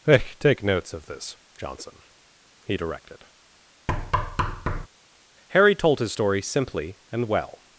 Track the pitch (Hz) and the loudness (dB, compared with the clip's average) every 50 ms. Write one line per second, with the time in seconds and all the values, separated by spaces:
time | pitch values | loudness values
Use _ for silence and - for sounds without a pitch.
0 | _ - 151 120 - - - - - 147 127 - 101 101 95 90 - - - 80 | _ 8 6 6 6 -2 -10 0 2 2 2 4 2 0 0 0 -2 -6 -14 -14
1 | 76 - 71 - - - - _ _ _ _ - - 71 65 - - - - - | -12 -14 -14 -12 -12 -14 -14 _ _ _ _ -12 -12 -12 -12 -12 -16 -18 -18 -20
2 | - - - - - _ _ _ _ _ - - - - 104 85 85 82 76 - | -20 -20 -20 -20 -20 _ _ _ _ _ -20 -18 -6 -6 -4 -4 -4 -6 -6 -10
3 | - - - - - - _ _ _ _ _ _ _ _ _ _ _ - - - | -12 -20 -20 -20 -20 -20 _ _ _ _ _ _ _ _ _ _ _ -4 -4 -4
4 | - - - - - - - - - - - - - - - - - - _ _ | -4 -2 -2 -2 -2 -4 -2 -2 -2 -2 -4 -6 -6 -6 -6 -6 -8 -12 _ _
5 | - - _ _ _ _ _ - - _ - 185 202 208 196 - - 165 139 - | -20 -20 _ _ _ _ _ -20 -20 _ 4 6 6 6 4 4 4 2 4 2
6 | 123 101 - - 110 101 98 98 - - - 143 131 - - 90 73 82 92 - | 0 -2 0 0 2 2 2 0 -2 -2 -2 -2 -2 -2 -4 -6 -6 -6 -12 -16
7 | - - - 117 120 104 107 90 65 - - - - - - | -16 -8 -4 -4 -2 0 0 -2 -2 -4 -12 -20 -20 -20 -20